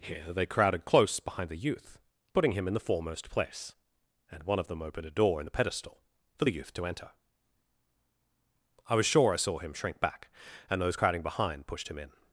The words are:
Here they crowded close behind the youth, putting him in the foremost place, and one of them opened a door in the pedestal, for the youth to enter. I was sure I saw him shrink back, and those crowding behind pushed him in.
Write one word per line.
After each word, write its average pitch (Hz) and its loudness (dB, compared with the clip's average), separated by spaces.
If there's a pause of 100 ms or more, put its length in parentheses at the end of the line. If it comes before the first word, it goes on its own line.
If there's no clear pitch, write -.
Here 82 -10
they 92 2
crowded 98 2
close - 6
behind - -6
the 82 -8
youth, - -6 (340)
putting 151 4
him 92 0
in 95 0
the 113 0
foremost 82 -4
place, - -6 (560)
and 78 -14
one 95 0
of 90 -2
them 82 -6
opened 80 -8
a 78 -10
door 92 4
in 76 -6
the - -10
pedestal, - -4 (360)
for 156 0
the 135 4
youth 67 -10
to 87 -4
enter. 87 -8 (1800)
I 117 0
was 110 4
sure 123 6
I 85 0
saw 87 -2
him 78 -8
shrink - -6
back, - -4 (400)
and 95 0
those 90 0
crowding 87 0
behind 80 -4
pushed - -10
him 76 -10
in. 73 -14 (180)